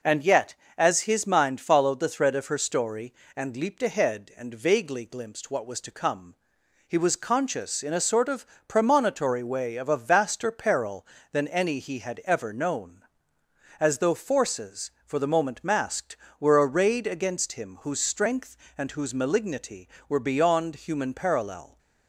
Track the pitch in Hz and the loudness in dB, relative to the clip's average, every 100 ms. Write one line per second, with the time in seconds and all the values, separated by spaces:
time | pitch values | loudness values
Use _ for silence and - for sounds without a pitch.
0 | 156 151 156 233 - - _ - 165 175 | 2 2 6 4 4 -14 _ 2 4 4
1 | - 220 208 175 139 131 - 151 135 135 | 0 -2 2 2 2 -2 4 4 4 0
2 | 147 - 143 135 - 147 - 143 113 110 | -4 2 2 2 -4 -4 -2 -2 -2 -6
3 | 120 _ - - 135 120 196 - 233 214 | -10 _ -16 -8 -8 -6 -6 -4 -4 2
4 | 147 107 101 - 120 113 147 220 160 127 | 0 0 -14 -14 -14 -4 2 2 2 -10
5 | 113 127 110 107 - 135 113 123 - - | -8 -12 -12 -14 -8 -8 -6 -10 -12 -4
6 | 156 101 87 _ _ _ _ _ _ 170 | -2 -2 -12 _ _ _ _ _ _ 0
7 | 170 - - 247 269 135 101 - 143 175 | 0 -2 0 0 0 -6 -6 -8 -4 -2
8 | - 226 247 262 - _ - 220 226 285 | 2 2 0 -4 -10 _ -2 0 4 4
9 | 220 - 139 123 120 131 123 117 131 143 | 2 0 -2 0 -2 -4 -4 -4 -2 -2
10 | 113 180 208 - 226 226 226 156 107 95 | 4 4 4 -2 -4 -2 0 2 0 -8
11 | _ - _ 147 147 175 180 135 131 131 | _ -20 _ -4 -2 -2 -2 -4 -6 -8
12 | 120 117 - 175 113 110 175 139 90 90 | -8 -8 -2 -2 -2 -4 -4 -4 -8 -20
13 | _ _ _ _ _ _ _ - 156 147 | _ _ _ _ _ _ _ 2 2 4
14 | 175 156 - 277 240 - 101 - - _ | 0 0 0 2 2 -2 -10 -12 -14 _
15 | _ 147 139 165 135 117 170 208 117 - | _ -2 2 2 2 -4 -2 0 -2 -8
16 | _ - - _ 147 147 143 151 202 240 | _ -20 -20 _ 4 6 6 4 2 2
17 | 220 175 185 180 - - 101 92 147 143 | -4 -4 -4 -2 -6 -8 -12 -10 -8 -4
18 | - - 220 254 - - - - 135 151 | -4 0 0 0 -8 -20 -18 -10 -8 -6
19 | 139 127 131 208 208 131 - 95 90 - | -4 -2 0 0 0 -8 -10 -16 -18 -20
20 | _ 143 123 135 170 165 165 151 - 151 | _ -2 0 2 4 2 0 -10 -6 -4
21 | 131 127 185 147 101 90 - _ _ _ | -4 -4 0 0 -2 -10 -16 _ _ _